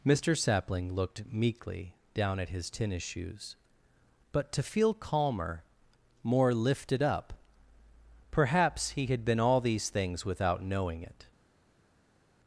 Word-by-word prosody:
Mister 145 +4 +5
Sapling 95 - +1
looked 95 +4 -3
meekly 110 -5 -3 0.2
down 100 -3 0
at 90 -3 -4
his 90 -1 -6
tennis 100 -7 -3
shoes, - - -8 0.8
but 145 -1 -1
to 140 - 0
feel 220 - +3
calmer, 105 - -1 0.6
more 125 +1 +4
lifted 130 +3 +1
up. 150 -3 0 1.0
Perhaps 160 +1 +3
he 140 - -2
had 125 -3 -1
been 115 0 +2
all 125 +3 +5
these 115 -4 0
things 90 -3 -3
without 90 -1 0
knowing 95 -3 -3
it. 90 - -17
115 Hz, 125 wpm, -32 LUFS, 95-135 Hz, 1.0 s, Mister